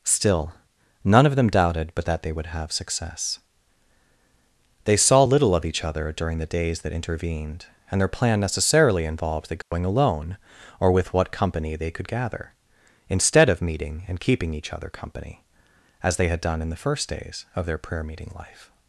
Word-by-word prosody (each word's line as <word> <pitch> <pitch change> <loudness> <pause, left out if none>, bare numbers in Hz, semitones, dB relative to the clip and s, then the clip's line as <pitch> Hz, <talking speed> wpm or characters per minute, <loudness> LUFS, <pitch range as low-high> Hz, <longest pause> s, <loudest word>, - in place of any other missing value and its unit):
Still - - +2 0.5
none 115 +8 +8
of 145 -3 +3
them 130 -5 +4
doubted 85 -5 +1
but 85 - -4
that 85 -1 -2
they 80 - -6
would 80 +1 -8
have 80 -2 -9
success. - - -4 1.5
They 105 -1 +4
saw 135 +6 +8
little 135 -7 +5
of 85 - -2
each 80 -1 -3
other 80 -1 -5
during 80 0 -5
the 80 - -5
days 85 0 -3
that - - -7
intervened, 80 -1 -7 0.2
and 100 - -1
their 95 - +2
plan 115 0 +1
necessarily 95 - +4
involved 80 0 -5
the - - -7
going 85 +1 -6
alone, 95 - 0 0.4
or 95 - +4
with 95 0 0
what 95 0 +1
company 80 -5 -3
they 80 +1 -6
could 95 - -10
gather, 115 0 -6 0.6
instead 155 +12 +6
of - - +1
meeting 80 0 -6
and 90 -1 -7
keeping 90 -11 0
each 75 - -9
other - - -11
company, - - -14 0.6
as - - +1
they 90 - +2
had 85 0 -2
done 80 -2 -3
in 80 0 -6
the 85 - -7
first 140 - -3
days - - -10
of 90 -1 -4
their 80 -2 -4
prayer 80 -2 -8
meeting 80 0 -13
life. - - -19
85 Hz, 185 wpm, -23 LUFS, 80-100 Hz, 1.5 s, none